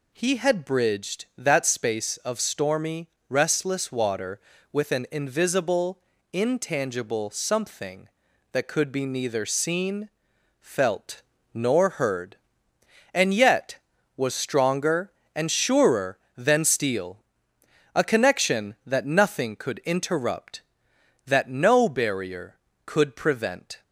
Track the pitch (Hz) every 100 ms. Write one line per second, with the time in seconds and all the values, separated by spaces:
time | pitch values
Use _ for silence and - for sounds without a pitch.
0 | _ - 240 254 269 208 135 131 117 104
1 | - - - - 127 160 - - 123 110
2 | - - 120 120 - - 147 156 160 165
3 | 165 _ _ 135 160 - 185 185 - 123
4 | 107 95 92 98 _ - _ 147 147 135
5 | 123 151 139 131 180 185 165 175 180 185
6 | _ _ _ 175 226 254 - 151 135 120
7 | 110 110 104 - - 214 208 - 98 95
8 | - _ _ _ _ 131 - 156 143 135
9 | 135 131 127 113 104 - - 175 190 202
10 | 208 _ _ _ _ _ - - 127 95
11 | - - _ _ _ 113 120 151 190 -
12 | 120 92 90 - _ _ _ _ _ -
13 | _ 175 190 196 254 120 - - _ _
14 | _ - 131 - - 143 131 139 151 165
15 | 196 _ _ - 165 - - 269 240 110
16 | 92 - _ - 123 151 156 - 143 113
17 | 87 98 _ _ _ _ _ _ _ -
18 | 180 220 262 - - 123 104 - - 131
19 | 120 170 202 - 120 104 - 107 - 180
20 | - 165 117 90 - - _ _ _ _
21 | _ _ - 135 117 131 180 247 226 127
22 | 113 95 92 90 90 _ _ _ - 156
23 | 143 - 160 127 107 90 _ - _